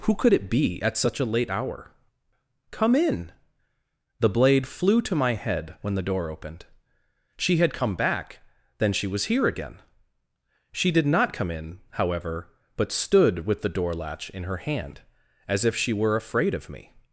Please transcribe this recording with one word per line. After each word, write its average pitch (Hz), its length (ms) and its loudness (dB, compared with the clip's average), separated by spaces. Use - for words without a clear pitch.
Who 214 140 2
could 226 180 6
it - 160 2
be 117 340 2
at 113 160 -2
such - 220 0
a 120 120 0
late 117 200 0
hour? 104 400 -6
"Come 240 240 4
in!" 131 380 0
The 113 80 4
blade 131 360 4
flew 214 360 2
to 165 220 0
my 123 100 2
head 90 480 -4
when 101 140 -2
the 95 140 -2
door 92 200 -2
opened. 80 360 -12
She 175 200 2
had 160 160 2
come 107 240 -2
back! 127 420 -4
Then 104 160 2
she - 140 -2
was 98 180 -2
here 247 200 0
again! 73 360 -4
She - 220 0
did 156 120 4
not 170 320 0
come 87 140 -2
in, 80 300 -10
however, 85 460 -2
but 107 160 -2
stood 113 520 4
with 104 160 -2
the 92 140 -4
door 87 180 -2
latch 78 360 -8
in 90 160 -10
her 92 120 -6
hand, 87 440 -8
as 101 160 0
if 113 100 4
she - 160 -2
were 107 240 2
afraid 117 400 -2
of 78 140 -10
me. 65 240 -16